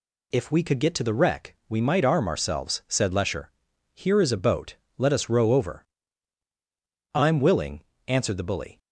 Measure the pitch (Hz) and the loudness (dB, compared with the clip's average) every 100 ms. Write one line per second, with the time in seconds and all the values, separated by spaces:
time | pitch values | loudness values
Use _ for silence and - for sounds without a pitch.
0 | _ _ _ 123 - 160 165 131 151 - | _ _ _ -4 0 -2 0 0 0 0
1 | 117 110 165 73 - _ _ 110 120 185 | -2 2 0 0 -12 _ _ -2 0 2
2 | 131 165 95 76 - 73 67 - _ - | 2 2 0 -4 -4 -4 -4 -10 _ -2
3 | 101 95 95 73 - _ _ _ _ - | 0 0 -2 -6 -12 _ _ _ _ -6
4 | 185 208 151 110 113 85 - - _ - | 0 2 2 2 0 0 -4 -20 _ -2
5 | 131 139 - 117 113 131 87 - _ _ | 0 0 0 2 4 2 0 -12 _ _
6 | _ _ _ _ _ _ _ _ _ _ | _ _ _ _ _ _ _ _ _ _
7 | _ 117 151 160 143 170 71 73 _ _ | _ 0 2 4 2 2 -2 -10 _ _
8 | - 131 - 95 90 90 - - _ | -4 -2 -2 -6 -4 -6 -8 -16 _